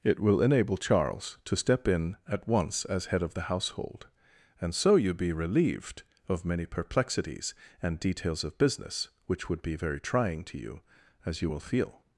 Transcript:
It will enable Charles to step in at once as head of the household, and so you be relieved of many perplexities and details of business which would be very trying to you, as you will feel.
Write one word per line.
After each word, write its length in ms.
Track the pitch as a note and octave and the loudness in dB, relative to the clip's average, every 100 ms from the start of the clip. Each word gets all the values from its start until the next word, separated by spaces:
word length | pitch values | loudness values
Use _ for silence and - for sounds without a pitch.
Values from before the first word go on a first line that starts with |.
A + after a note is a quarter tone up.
It 160 | G#2+ - | 4 4
will 220 | G#2 G2+ | 4 6
enable 360 | A#2 C#3 G2+ F#2+ | 6 4 2 -2
Charles 600 | - G2 C#2+ G1+ - - | 2 4 2 -4 -10 -14
to 100 | - | -4
step 320 | F#2 - B2+ - | 0 2 2 4
in 300 | F2 E2 G2+ - | 2 0 -6 -6
at 200 | G2 - | -6 2
once 380 | A2 D#2 - | 0 2 -4
as 200 | - F#2+ - | -4 -4 -2
head 140 | F#2 | -2
of 140 | E2+ | -2
the 80 | - | -4
household, 640 | E2+ F2+ - - - - - _ _ _ _ _ | -4 -2 -4 -6 -8 -12 -20 _ _ _ _ _
and 140 | F2 | -4
so 220 | E2 - | 0 4
you 180 | G3+ G2 | 6 4
be 180 | F2 F2 | 0 -2
relieved 720 | D#2+ E2 B2+ D#3+ A1 - - - _ - | 0 2 2 2 0 -8 -16 -20 _ -4
of 180 | F2 | -2
many 200 | F2 E2+ | 0 -2
perplexities 880 | E2 - E2 - B2+ - D#2 C2 - - - - | -2 -6 0 0 0 -2 -4 -6 -10 -12 -20 -6
and 180 | F2 D#2+ | -4 0
details 440 | F#2+ F2 F2 D#2+ | -2 0 -2 -2
of 140 | D#2 - | -6 2
business 520 | C#3+ - - - - _ - | 2 2 -8 -8 -8 _ -4
which 220 | F#2 - | -4 -2
would 120 | E2 | -4
be 140 | E2 | -4
very 240 | D#2 E2 D2 | -4 -4 -4
trying 440 | - B2 A2 D#2+ | 0 0 0 -2
to 120 | - C#2+ | -8 -10
you, 240 | A1 E2+ _ _ _ _ | -10 -12 _ _ _ _
as 160 | - E2 | -6 -2
you 80 | E2+ | -2
will 120 | D2+ | -4
feel. 440 | - B2 G#2 - _ | -2 -2 -2 -6 _